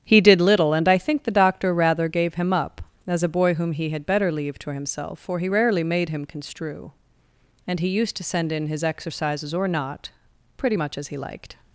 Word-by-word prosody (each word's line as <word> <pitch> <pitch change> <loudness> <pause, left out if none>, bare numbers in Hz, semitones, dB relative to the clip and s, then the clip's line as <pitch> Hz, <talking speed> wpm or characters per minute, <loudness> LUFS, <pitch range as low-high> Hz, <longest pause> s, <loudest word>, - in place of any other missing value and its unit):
He 215 -1 +8
did 195 -2 +9
little, 175 -5 +5
and 160 +3 +1
I 185 0 +7
think 300 +10 -2
the 230 - -2
Doctor 190 -2 +3
rather 165 -1 +2
gave 170 0 -1
him 175 +2 -1
up 165 - -2 0.2
as 175 -1 -2
a 175 - +2
boy 180 +1 +2
whom 170 0 -2
he 160 0 -4
had 155 -1 -6
better 195 -2 +2
leave 145 -2 -5
to 145 - -8
himself, 140 +1 -7
for 180 -2 -5
he 180 +2 -3
rarely 205 -2 +2
made 170 0 -1
him 150 -2 -6
construe, 150 +1 -10 0.7
and 180 -1 -3
he 180 - 0
used 210 +3 -1
to 185 - -6
send 165 -1 -2
in 155 -1 -3
his 155 +1 -5
exercises 155 -1 -4
or 190 +2 -1
not, 145 -5 -5 0.5
pretty 250 -6 0
much 150 -7 -3
as 145 -1 -7
he 145 - -9
liked. 135 - -12
170 Hz, 220 wpm, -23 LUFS, 155-185 Hz, 0.7 s, did